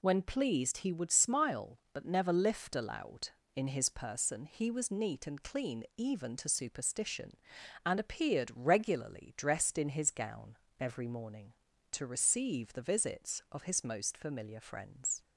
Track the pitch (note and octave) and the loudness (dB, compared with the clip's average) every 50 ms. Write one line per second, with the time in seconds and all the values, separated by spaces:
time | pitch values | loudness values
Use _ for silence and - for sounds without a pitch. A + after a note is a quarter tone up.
0 | - F#3 F#3 F#3+ F#3 - - C4 C#4 C4 F#3 C3 B2+ - - - - F#3+ F3 E3 | 6 6 6 6 4 0 2 2 4 4 4 4 4 2 -2 0 0 0 0 0
1 | F3+ E3 - - - - A#3+ C#4+ D#4 C#4+ D#3 G#2+ G2+ - A#2+ _ _ _ _ C#3+ | 0 4 6 6 6 6 6 4 4 2 2 -2 -4 -8 -12 _ _ _ _ -8
2 | - E3 F3 F#3 F#3+ F3+ E3+ F3 F#3+ G#3+ A3 - - - - C3 A2+ G#2+ A2+ G#2+ | -2 2 4 4 6 6 4 6 6 4 2 0 -8 -4 -2 -2 -2 -2 -6 -6
3 | - - - - - - - _ _ _ _ C3+ C3+ C3+ C3+ D#3+ - - _ - | -8 -10 -10 -10 -10 -10 -10 _ _ _ _ -2 -2 0 0 2 0 0 _ -2
4 | C3+ A2+ G#2 - - - B2+ G#2 C#3+ D3+ - - A3+ A#3 A#3 B3 A#3+ - G3 G3+ | -6 -6 -4 -2 -2 -2 -2 -4 -10 -12 -4 -2 -2 -2 0 -2 -2 -2 0 0
5 | A3 G3+ C#3+ - - D#3 D3 C#3+ - - - C#4 C4+ E3+ A#2+ A2+ A2+ - _ - | 0 -2 -2 -4 -6 -8 -8 -8 -10 -6 -6 -4 -4 -2 -4 -6 -8 -10 _ -4
6 | A#3 C4+ C#4 F3+ B2+ A#2 A#2 C3 - - - - C3+ A#2 _ - - - - - | -2 -2 -2 -2 -4 -6 -8 -6 -2 -2 -2 -2 -2 -6 _ -4 -4 -4 -2 -2
7 | G#3+ - - - - - - _ _ - - - - - - - _ E3+ F3+ G#3 | -4 -4 -6 -8 -10 -12 -16 _ _ -20 -18 -16 -16 -16 -16 -6 _ 0 0 0
8 | - - - - - D4+ G#3+ C#3 A#2+ A#2 A#2 A#2 B2 D3 F3+ G#3+ A3 A3 F3 B2 | 0 -6 -4 -2 2 4 4 4 2 0 -6 0 6 6 6 8 6 2 0 0
9 | - G#2+ - - - - - - - C#3+ D3 - - - - E3 D3 D3 C#3 D#3 | 0 -8 -12 -14 -16 -14 -12 -2 2 2 4 4 2 0 2 2 0 0 0 0
10 | D3+ - - - A2+ G#2+ A2 A2 G#2+ G#2 A2 _ _ _ _ _ C3 B2+ A#2+ - | 0 0 0 0 -6 -6 -6 -10 -12 -16 -18 _ _ _ _ _ -4 -4 -4 -4
11 | B2 A#2+ A#2+ A#2 A2+ A2 G#2+ G#2+ G2+ G#2+ - _ _ _ _ _ _ _ - - | -6 -6 -6 -6 -8 -8 -10 -12 -16 -18 -20 _ _ _ _ _ _ _ -6 -6
12 | C#3+ A#2+ B2 - - - - A#3+ C4+ B3+ E3+ B2 A2+ - - C3 A#2+ - G3 A3 | -6 -4 -2 2 4 4 4 4 0 0 -2 -2 -4 -4 -8 -6 0 0 2 2
13 | - - - - - - - - - _ - C#3+ - - - - - A#2+ A2+ G2+ | 2 0 -4 -6 -8 -8 -8 -8 -8 _ -10 -8 -4 -2 -2 -2 0 -2 -4 -2
14 | G2+ - - - - D3+ C#3+ A#2+ G#2+ G#2+ A2 A2 - - - G#2 G2 - - B2+ | -4 -4 -4 -4 -8 -6 -6 -6 -6 -8 -10 -14 -12 -12 -10 -10 -10 -12 -16 -4
15 | B2+ - - - _ _ _ | -2 -2 -2 -2 _ _ _